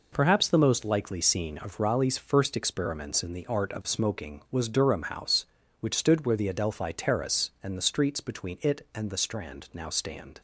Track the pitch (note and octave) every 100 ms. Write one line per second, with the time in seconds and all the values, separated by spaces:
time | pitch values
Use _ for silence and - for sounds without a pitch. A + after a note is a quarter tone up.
0 | _ - C#3+ G#3 - E3 C#3+ A#2+ G#2 G#2
1 | - F#2 - F#2 D#2+ D2 G#2+ - G#2+ B2
2 | C3 - - C#3+ C3+ - - - E2+ D#2
3 | D2 - F2 F2 F2 A2 G2 - - -
4 | A2 G2+ D2+ D2 - B2+ A2+ C3 C#3 F#2
5 | E2 - - - - _ _ _ A2 -
6 | - D#3+ C3 A2 G2+ F#2 G#2+ - E2+ -
7 | - G#2+ C2+ - - _ G2 F#2 - -
8 | C#3+ - - - F#2 F2 D3 C#3+ - -
9 | G#2+ F#2 - A2 D#2+ B1+ - E2+ D#2+ -
10 | E2 D2+ - -